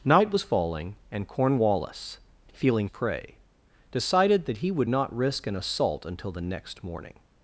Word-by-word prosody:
Night 180 Hz, +9 st, +7 dB
was 200 Hz, -1 st, +2 dB
falling, 85 Hz, -, -2 dB, 0.2 s
and 100 Hz, -2 st, -5 dB
Cornwallis, 115 Hz, -7 st, +1 dB, 0.3 s
feeling 115 Hz, -6 st, +2 dB
prey, -, -, -5 dB, 0.5 s
decided 190 Hz, 0 st, +4 dB
that 120 Hz, -5 st, -4 dB
he 185 Hz, -, -1 dB
would 130 Hz, -10 st, +1 dB
not 130 Hz, -1 st, 0 dB
risk 135 Hz, +2 st, -1 dB
an 100 Hz, -3 st, -3 dB
assault 95 Hz, -, -1 dB
until 90 Hz, +3 st, -8 dB
the 90 Hz, -1 st, -8 dB
next 90 Hz, +1 st, -8 dB
morning. -, -, -11 dB
120 Hz, 155 wpm, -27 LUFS, 95-140 Hz, 0.5 s, Night